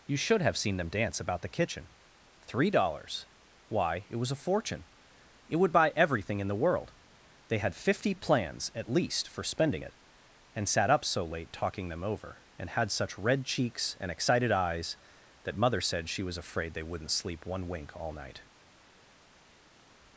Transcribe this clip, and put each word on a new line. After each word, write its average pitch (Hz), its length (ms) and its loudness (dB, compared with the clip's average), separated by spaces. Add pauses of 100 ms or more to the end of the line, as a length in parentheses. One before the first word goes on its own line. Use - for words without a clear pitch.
You 139 120 0
should 220 240 2
have 117 160 4
seen 98 200 0
them 85 120 -2
dance 92 300 0
about 87 220 -2
the 87 80 -8
kitchen! - 380 -2 (540)
Three 156 300 2
dollars! 92 560 0 (420)
Why, 90 400 0
it 117 60 -8
was 120 160 -2
a 139 40 -2
fortune! 180 480 -2 (640)
It 147 100 -2
would 180 140 4
buy 160 240 6
everything 127 440 2
in 98 80 0
the 101 80 2
world! 131 360 2 (580)
They 220 100 2
had 98 180 0
fifty 202 380 0
plans, 95 600 2
at 113 180 -6
least, - 360 2
for - 160 -8
spending 107 400 0
it; - 140 -12 (600)
and 104 140 0
sat 107 220 4
up 151 120 6
so 95 220 0
late 82 260 -8
talking 92 380 -4
them 85 140 -6
over, 92 380 -6 (180)
and 92 120 -8
had 117 200 0
such - 260 -2
red 127 260 0
cheeks - 560 -4
and 90 120 -4
excited 120 400 2
eyes, 85 460 0 (480)
that - 120 -4
Mother 110 240 2
said 85 280 -2
she - 140 -4
was 90 140 -4
afraid 82 360 -4
they 80 100 -6
wouldn't 80 280 -6
sleep 85 340 -4
one 90 220 -4
wink 82 280 -8
all 82 160 -8
night. 69 320 -12 (1800)